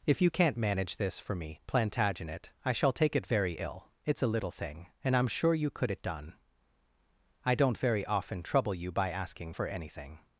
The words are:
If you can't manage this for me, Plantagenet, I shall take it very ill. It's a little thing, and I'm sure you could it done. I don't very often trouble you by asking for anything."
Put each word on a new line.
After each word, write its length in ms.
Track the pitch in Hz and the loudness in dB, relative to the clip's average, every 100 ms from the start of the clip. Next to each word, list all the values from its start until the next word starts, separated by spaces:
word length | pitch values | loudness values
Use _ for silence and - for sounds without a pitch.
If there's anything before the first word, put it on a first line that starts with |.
If 140 | - 143 | 2 4
you 120 | 175 | 4
can't 260 | - 165 117 | 4 2 2
manage 400 | 110 95 92 - | 0 0 -2 -2
this 220 | 98 - | -2 -2
for 160 | - | -6
me, 260 | 92 78 78 - | -6 -6 -10 -2
Plantagenet, 840 | 131 110 - 104 95 80 87 - _ | 0 0 0 0 0 -8 -8 -12 _
I 60 | 131 | -4
shall 220 | 120 139 | 2 2
take 240 | - 156 131 | 4 2 2
it 100 | 104 | 0
very 280 | 110 92 | 0 0
ill. 360 | 85 80 78 - _ | -2 -6 -8 -16 _
It's 180 | - 143 | -4 0
a 60 | 120 | 0
little 220 | 107 95 | 0 -2
thing, 360 | - 82 78 87 _ | -6 -8 -8 -14 _
and 140 | 131 127 | 2 2
I'm 100 | 127 | 2
sure 260 | - 165 | 2 2
you 160 | 165 147 | 2 0
could 200 | - 123 | -2 -2
it 120 | 98 | -2
done. 320 | 92 78 76 - _ _ _ _ _ _ _ _ _ _ | -4 -6 -10 -16 _ _ _ _ _ _ _ _ _ _
I 100 | 127 | -2
don't 220 | 127 135 113 | 4 2 4
very 280 | 127 107 | 2 2
often 380 | 98 104 - 95 | 2 0 0 -8
trouble 300 | - 139 107 | 0 0 2
you 200 | 92 87 | -4 -2
by 180 | 90 95 | 0 0
asking 440 | 87 90 - 82 | -2 -6 -6 -10
for 140 | - 87 | -4 -4
anything." 540 | 92 78 - 69 78 _ | -4 -8 -10 -14 -16 _